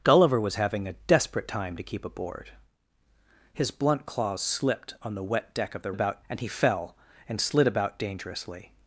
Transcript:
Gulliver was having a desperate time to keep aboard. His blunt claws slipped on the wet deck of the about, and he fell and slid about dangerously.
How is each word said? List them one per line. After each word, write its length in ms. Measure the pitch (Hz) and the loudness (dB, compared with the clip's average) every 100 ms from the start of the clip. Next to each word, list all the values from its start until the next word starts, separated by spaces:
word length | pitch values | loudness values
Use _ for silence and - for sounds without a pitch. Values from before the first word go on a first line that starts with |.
Gulliver 360 | - 175 165 123 | 8 8 8 4
was 160 | 104 | 0
having 320 | 104 104 104 98 | 0 -2 -2 -6
a 60 | 92 - | -8 4
desperate 400 | 165 - 110 - | 4 4 -6 -6
time 300 | 107 92 87 | -6 -6 -8
to 60 | |
keep 200 | 90 101 | -8 -8
aboard. 480 | 90 - 90 - - - _ _ _ _ _ _ _ _ _ | -8 -8 -8 -10 -16 -20 _ _ _ _ _ _ _ _ _
His 180 | - 165 | -4 -4
blunt 340 | - 143 143 | 0 0 0
claws 360 | - - 107 92 | -4 -4 -4 -2
slipped 540 | - - 135 113 - - | -4 -2 -2 -2 -8 -12
on 120 | 113 | -10
the 80 | 101 | -8
wet 300 | 95 113 - | -2 -4 -2
deck 220 | - 104 | -6 -4
of 80 | - | -6
the 100 | 101 | -8
about, 320 | 98 101 - - | -2 -2 -2 -10
and 120 | 123 | -8
he 80 | 110 | -8
fell 480 | - 135 95 85 _ _ - - | 0 0 0 -8 _ _ -20 -10
and 120 | 110 | -6
slid 260 | - 147 127 | 0 4 4
about 320 | 104 101 - | 2 -4 -4
dangerously. 760 | 104 98 - - - 90 - _ | -8 -6 -10 -10 -12 -14 -18 _